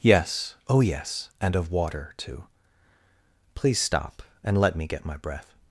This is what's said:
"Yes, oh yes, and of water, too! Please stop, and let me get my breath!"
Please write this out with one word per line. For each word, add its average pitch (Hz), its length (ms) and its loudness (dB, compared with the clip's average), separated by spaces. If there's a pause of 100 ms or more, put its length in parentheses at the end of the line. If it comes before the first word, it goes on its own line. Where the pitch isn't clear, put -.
"Yes, - 540 4 (120)
oh 131 140 4
yes, - 480 -4 (100)
and 92 160 0
of 85 160 -2
water, 78 460 -4
too! - 280 -12 (1080)
Please 131 260 0
stop, - 440 -4 (200)
and 101 160 2
let 95 160 2
me 80 120 -4
get 76 180 -8
my 78 100 -6
breath!" 71 380 -10 (160)